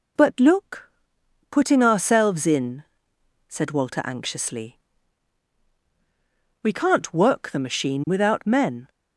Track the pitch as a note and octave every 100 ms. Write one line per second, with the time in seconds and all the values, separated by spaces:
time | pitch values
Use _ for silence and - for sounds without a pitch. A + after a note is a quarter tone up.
0 | _ - D4 - B3+ F#4+ _ - - _
1 | _ _ _ _ _ D4 C#4 C#4 A#3+ G#3
2 | - A3+ G#3+ E3+ D#3+ D3 B2 B2+ - _
3 | _ _ _ _ _ - D3+ D3 B2+ -
4 | - B2+ C3 D3 - A#2+ A2 _ _ _
5 | _ _ _ _ _ _ _ _ _ _
6 | _ _ _ _ _ _ A3 F#3+ F4+ F4+
7 | - E3 A3 - - C#3+ B2+ - C#3+ C3+
8 | D3 F#3+ G#3 G#3+ G#3 C4 A#3+ A#2+ C3 _
9 | _